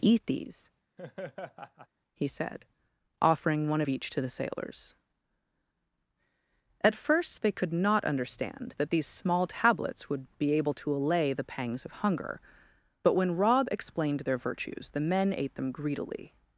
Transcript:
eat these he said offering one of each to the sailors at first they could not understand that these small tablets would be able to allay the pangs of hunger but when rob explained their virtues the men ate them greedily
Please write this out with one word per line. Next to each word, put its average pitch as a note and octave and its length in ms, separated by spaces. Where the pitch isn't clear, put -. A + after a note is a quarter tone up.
eat A3 240
these - 460
he C#3+ 120
said - 380
offering D#3 480
one D#3 140
of D3 80
each C3 220
to C3+ 100
the B2+ 80
sailors - 680
at G#3+ 140
first - 480
they G#3+ 80
could E3 220
not G3+ 320
understand - 720
that D3+ 140
these D#3+ 160
small F3+ 420
tablets - 600
would C3+ 180
be D3 140
able D3+ 220
to D3 200
allay D3 380
the C3 120
pangs B2 400
of - 220
hunger - 340
but F3+ 120
when F3+ 200
rob A#3 380
explained D3 480
their C3 180
virtues - 520
the D3 100
men F#3+ 320
ate - 240
them C3 160
greedily - 600